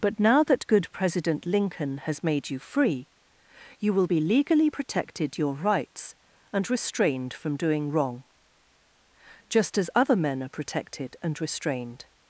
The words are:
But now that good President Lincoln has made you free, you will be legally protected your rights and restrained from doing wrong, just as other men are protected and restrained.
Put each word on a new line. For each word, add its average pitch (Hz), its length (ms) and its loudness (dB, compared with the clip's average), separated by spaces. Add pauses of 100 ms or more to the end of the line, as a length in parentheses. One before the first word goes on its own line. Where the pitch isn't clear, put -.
But 202 180 0
now 233 240 6
that - 220 2
good 208 260 2
President 170 540 -2
Lincoln 175 540 -2
has - 240 -6
made 151 260 -2
you 139 80 -4
free, 156 500 0 (720)
you 208 140 0
will 185 160 4
be 165 160 2
legally 285 480 4
protected - 720 -4
your 143 160 0
rights 165 640 -2 (360)
and 196 180 -2
restrained 143 640 0
from 151 220 -4
doing 151 340 0
wrong, 135 360 -2 (1200)
just - 300 2
as 180 180 0
other 247 220 4
men 135 260 0
are 131 60 -8
protected - 720 -6
and 160 180 -2
restrained. 127 680 -6 (220)